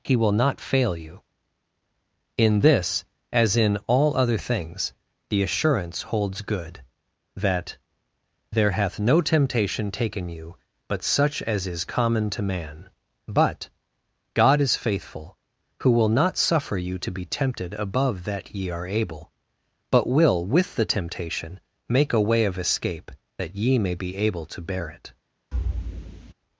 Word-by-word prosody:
He 130 - +2
will 115 -3 +3
not 125 +7 +2
fail 125 -8 +1
you. 80 +2 -14 1.2
In 110 -3 +4
this, 140 - +4 0.3
as 115 -2 +4
in 105 -3 +3
all 145 +5 +3
other 120 -4 +2
things, 95 -7 -3 0.4
the 100 -1 +2
assurance 100 - 0
holds 100 -2 -2
good, 85 -8 -6 0.5
that 95 -3 -1 0.7
"there 105 -2 +2
hath 95 0 -1
no 125 +11 +4
temptation 120 - +1
taken 105 -7 -3
you 80 +1 -11 0.3
but - - -4
such 145 +1 +2
as 100 -4 -2
is 85 -1 -3
common 115 -3 0
to 100 - -4
man; 90 -2 -5 0.4
but - - +1 0.7
God 145 +2 +6
is 135 -5 +4
faithful, 100 -8 -5 0.5
who 130 - +5
will 115 -2 +4
not 145 +12 +2
suffer 145 - +2
you 90 0 -4
to - - -4
be 90 0 -7
tempted 120 -6 -3
above 105 -1 -1
that 100 0 -6
ye 95 -2 -4
are 85 +1 -5
able, 95 -5 -4 0.6
but - - +4
will 130 - +4
with 170 - +2
the 115 - +2
temptation 85 -1 -4 0.3
make 135 +2 +2
a 110 - +5
way 115 +2 +3
of 95 -3 -2
escape 90 -2 -1 0.3
that 90 - -6
ye 125 +4 +2
may 90 -4 -1
be 90 +1 -6
able 100 -6 -1
to 85 - -10
bear 90 -2 -5
it." - - -17
105 Hz, 145 wpm, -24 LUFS, 90-120 Hz, 1.2 s, God